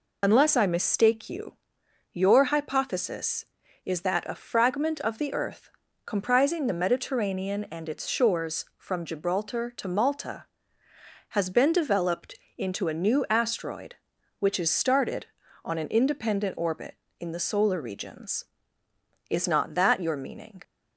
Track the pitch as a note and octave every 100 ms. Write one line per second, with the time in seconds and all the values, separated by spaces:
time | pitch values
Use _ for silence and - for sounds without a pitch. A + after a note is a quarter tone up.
0 | _ _ G3 A3 D4 C4+ G3 E3+ - -
1 | A3 A3 - - - _ _ _ _ _
2 | _ F3 F#3 A#3+ C4+ D4 C#4+ C4+ C4 G#3+
3 | - G#2+ - - - _ _ _ - F3
4 | G3 F#3 - - - A3+ A#3+ B3+ D#4 D#4
5 | A3+ A3 D4 - - - _ _ _ _
6 | - G#3 G#3 B3 C#4 E4 C4 E3+ F3+ C4
7 | - B3+ G3+ F#3+ F#3+ G3+ G#3 E3 E3 -
8 | - - A#3+ E3+ E3 - - _ - F3
9 | E3 D#3 F3 F#3 G#3+ A#3+ A#3+ - F#3+ F#3
10 | B3+ C#4 B2+ G#2+ - _ _ _ _ -
11 | - - _ G#3+ F#3 A3 C#4+ E4+ C#4 G3+
12 | F3+ E3+ - - _ - F#3 F3+ E3+ D#3+
13 | F#3+ C4+ - E3+ G#3+ - D3 F#2 F2+ -
14 | _ _ _ _ G3 G3 E3 - - C4+
15 | G3+ - - _ _ - - E3 D#3 A3
16 | C4+ D4 A3+ G3+ G3 - E3+ D#3+ - _
17 | _ _ E3+ E3+ - G3+ G#3+ F#3 B2 G2
18 | G2+ - - - - _ _ _ _ _
19 | _ _ _ F3 - D#3 - D#3 F#3+ -
20 | E3 C#3+ C3+ - E2 F#3 - _ _